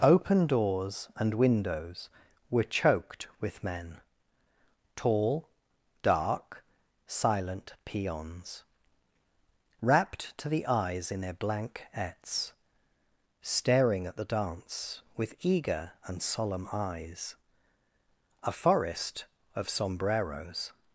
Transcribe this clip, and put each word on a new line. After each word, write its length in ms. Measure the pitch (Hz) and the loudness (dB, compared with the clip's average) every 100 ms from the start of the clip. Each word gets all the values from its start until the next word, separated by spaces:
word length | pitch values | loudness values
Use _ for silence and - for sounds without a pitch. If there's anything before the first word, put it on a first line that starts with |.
Open 440 | 135 180 - 196 160 | 8 6 6 2 4
doors 640 | 127 104 95 95 98 - | 2 2 0 -4 -8 -12
and 200 | - 110 | 0 0
windows 720 | 110 127 110 95 78 85 87 - - _ _ _ | 4 4 4 2 -4 -6 -12 -16 -20 _ _ _
were 140 | 120 | 0
choked 640 | 107 - 156 98 - - - _ | 2 2 4 4 -2 -14 -16 _
with 240 | 104 - | -8 -4
men, 340 | 98 87 87 82 _ _ _ _ _ _ _ _ _ | -6 -6 -10 -16 _ _ _ _ _ _ _ _ _
tall, 520 | - 123 107 107 151 - _ _ _ _ _ | -2 0 2 2 -2 -6 _ _ _ _ _
dark, 640 | - 82 80 - _ - _ _ _ _ | 2 4 2 -2 _ -20 _ _ _ _
silent 720 | - - 120 101 90 95 - - | -10 0 0 0 -2 -8 -10 -20
peons, 800 | - 104 95 80 80 87 87 - _ _ _ _ _ _ _ _ _ _ _ _ | -8 -4 -4 -6 -8 -12 -14 -16 _ _ _ _ _ _ _ _ _ _ _ _
wrapped 560 | 113 151 - - - - | 4 4 4 -8 -12 -10
to 100 | 147 | -4
the 160 | 156 | -4
eyes 460 | - 120 90 90 87 | 0 0 0 -4 -4
in 120 | 98 | -4
their 140 | 92 | -6
blank 480 | 87 104 107 110 - - - | -4 -2 -2 -6 -10 -12 -8
ets, 560 | 90 - - - - _ _ _ _ _ _ _ _ _ | -8 -8 -8 -6 -6 _ _ _ _ _ _ _ _ _
staring 640 | - - - 127 127 95 90 | -4 0 4 6 6 2 -2
at 100 | - | -6
the 80 | |
dance 760 | 104 110 95 85 - - - - _ - | -2 -2 -2 -6 -10 -10 -10 -12 _ -6
with 180 | 110 - | -6 -2
eager 520 | 180 185 139 78 85 - - | 0 0 0 -4 -6 -14 -10
and 160 | 87 | -6
solemn 460 | - - 107 92 92 | -4 -2 -2 -2 -4
eyes, 600 | 104 98 82 82 85 - - _ _ _ _ _ _ _ _ _ _ | -4 -4 -4 -10 -10 -14 -14 _ _ _ _ _ _ _ _ _ _
a 80 | - | -6
forest 720 | - 170 185 85 - - - - _ _ | 2 2 4 0 -4 -8 -8 -16 _ _
of 160 | - 101 | -8 -4
sombreros. 1040 | - 101 92 95 110 90 73 87 87 - _ _ | -2 -2 -2 0 0 -2 -6 -10 -10 -10 _ _